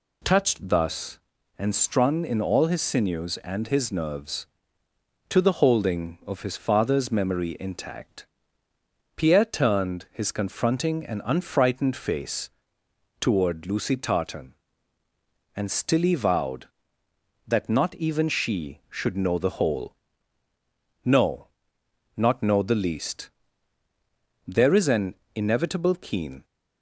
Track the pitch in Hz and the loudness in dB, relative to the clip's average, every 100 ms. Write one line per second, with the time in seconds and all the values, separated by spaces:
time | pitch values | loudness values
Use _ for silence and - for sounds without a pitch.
0 | _ _ - 190 196 - 92 90 80 - | _ _ 2 2 2 -6 0 2 2 -4
1 | - - _ _ _ - 101 101 - 135 | -12 -16 _ _ _ -6 -4 0 0 2
2 | 127 160 170 113 87 113 160 170 - 135 | 2 0 -2 -2 2 2 2 0 -2 0
3 | 101 82 85 - 85 98 110 139 123 90 | 0 -2 -6 -8 -6 -6 -2 -2 -2 -4
4 | 78 73 71 - - _ _ _ _ _ | -4 -6 -8 -12 -12 _ _ _ _ _
5 | _ _ _ 180 185 - 139 117 95 87 | _ _ _ 2 2 4 4 6 2 -2
6 | 82 85 - 98 104 - - 104 117 139 | -6 -10 -10 -8 -8 -6 2 2 4 0
7 | 120 110 95 90 85 - 95 90 - - | 0 0 0 -2 -2 -4 -8 -8 -12 -14
8 | - - - _ _ _ _ _ _ _ | -16 -20 -20 _ _ _ _ _ _ _
9 | _ - 156 180 226 - 127 101 92 90 | _ 0 4 4 4 0 2 2 0 -4
10 | - - 104 - 98 - 117 131 160 160 | -10 -6 -4 -2 -4 0 0 0 -2 -4
11 | - 107 - 160 - - 127 127 135 123 | -6 -8 -2 -2 0 2 2 2 -2 -2
12 | - 78 69 - - _ _ _ _ _ | -4 -4 -4 -10 -12 _ _ _ _ _
13 | _ _ - 101 90 80 90 104 - 131 | _ _ 0 2 2 -2 -4 -4 -2 -4
14 | - 92 82 71 67 _ _ _ _ _ | 0 -2 -2 -10 -16 _ _ _ _ _
15 | _ _ _ _ _ - 101 - - 165 | _ _ _ _ _ -8 -6 -6 0 2
16 | 180 165 101 87 69 65 - _ _ _ | 2 2 2 2 0 -8 -14 _ _ _
17 | _ _ _ _ - 117 - 113 175 - | _ _ _ _ -2 -2 2 0 0 -2
18 | 160 151 160 - - 95 73 71 _ - | -2 0 -2 -2 -2 -4 -6 -12 _ -4
19 | 120 95 95 87 92 - 85 69 62 _ | -4 0 0 2 -2 0 0 0 -8 _
20 | _ _ _ _ _ _ _ _ _ _ | _ _ _ _ _ _ _ _ _ _
21 | 123 135 92 64 - _ _ _ _ _ | 2 4 2 -2 -16 _ _ _ _ _
22 | _ - 117 127 104 101 98 113 90 78 | _ 0 2 2 2 2 2 0 0 -4
23 | - - - _ _ _ _ _ _ _ | -8 -10 -16 _ _ _ _ _ _ _
24 | _ _ _ _ - 92 131 196 165 113 | _ _ _ _ -2 4 6 6 4 2
25 | 95 - _ - 107 120 165 175 175 180 | 0 -6 _ -4 0 0 0 0 0 -2
26 | - 98 76 67 _ _ _ _ | -4 -4 -4 -10 _ _ _ _